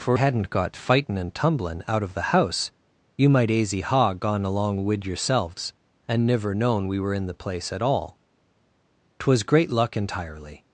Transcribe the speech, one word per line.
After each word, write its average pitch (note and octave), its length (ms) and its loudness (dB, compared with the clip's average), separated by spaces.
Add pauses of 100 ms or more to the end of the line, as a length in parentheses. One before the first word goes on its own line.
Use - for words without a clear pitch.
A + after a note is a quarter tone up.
For B2 180 2
hadn't A#2+ 360 2
got F2+ 260 -2
fightin' C3 400 0
and F2+ 160 -4
tumblin' F#2+ 540 -2
out A2 160 0
of F#2 120 -6
the E2+ 200 -2
house, C#3 380 0 (440)
you C#3 140 6
might B2 220 4
aisy G#2 300 0
ha' A2 360 2
gone G#2 260 -2
along G2 400 0
wid G2+ 220 0
yourselves, F#2+ 680 -2 (340)
and A#2 180 2
niver G#2 300 0
known G#2+ 320 0
we G2 120 0
were G2 140 -2
in F#2+ 140 -2
the F2+ 80 -6
place F2+ 360 -8
at F#2+ 80 -6
all. A2 380 -2 (1000)
'Twas B2+ 240 4
great D#3 260 4
luck A#2 260 0
entirely." D#2 800 -6